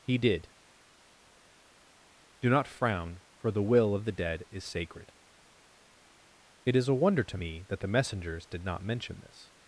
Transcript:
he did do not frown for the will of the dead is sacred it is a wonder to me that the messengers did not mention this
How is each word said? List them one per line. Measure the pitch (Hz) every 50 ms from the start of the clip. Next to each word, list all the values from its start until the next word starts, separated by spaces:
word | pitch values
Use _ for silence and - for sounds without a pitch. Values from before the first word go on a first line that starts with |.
he | _ - 127
did | 123 117 117 95 80 - - - - - - - - - - _ _ - - - _ _ - _ _ - - - - _ - _ - - - - - - - - - - _ - _
do | - 120
not | 127 139 131
frown | - - - 127 117 104 87 85 85 87 90 _ _ _
for | _ - 113
the | 98 104 101
will | 101 120 120 110 104 101
of | 98 107
the | 110
dead | 95 87 87 85 82 82 90 -
is | - 95 -
sacred | - - 87 85 - - 82 - - _ - - - - _ _ - - - - _ - - - _ - - - - - - - - - _ - - - - -
it | 127 123
is | 131 123
a | 135 135
wonder | 127 160 196 202 147 104
to | - -
me | 95 90 82 80 82 95 -
that | 101 -
the | -
messengers | 98 104 127 135 - - 95 85 85 82 82 -
did | - - 87 90
not | 95 87 -
mention | 90 101 120 120 - - - -
this | - - - - - - - - -